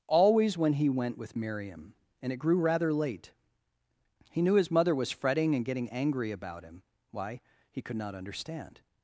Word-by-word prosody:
Always 205 Hz, +4 st, +6 dB
when 155 Hz, -2 st, +3 dB
he 145 Hz, 0 st, +2 dB
went 125 Hz, -2 st, -2 dB
with 115 Hz, 0 st, -12 dB
Miriam, 105 Hz, -7 st, -7 dB, 0.3 s
and 130 Hz, -, -4 dB
it 130 Hz, -, -5 dB
grew 165 Hz, +6 st, +3 dB
rather 165 Hz, -1 st, +2 dB
late, 145 Hz, -, -3 dB, 1.0 s
he 165 Hz, -, 0 dB
knew 190 Hz, +3 st, +4 dB
his 185 Hz, -4 st, +4 dB
mother 165 Hz, +1 st, +5 dB
was 130 Hz, -5 st, -1 dB
fretting 150 Hz, +3 st, +1 dB
and 120 Hz, -3 st, -2 dB
getting 130 Hz, -2 st, -3 dB
angry 125 Hz, -1 st, -2 dB
about 85 Hz, -4 st, -10 dB
him, 85 Hz, +3 st, -19 dB, 0.3 s
why, -, -, -8 dB, 0.3 s
he -, -, -7 dB
could 120 Hz, -, -7 dB
not 105 Hz, -2 st, -6 dB
understand. 100 Hz, +12 st, -10 dB
130 Hz, 180 wpm, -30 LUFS, 110-165 Hz, 1.0 s, Always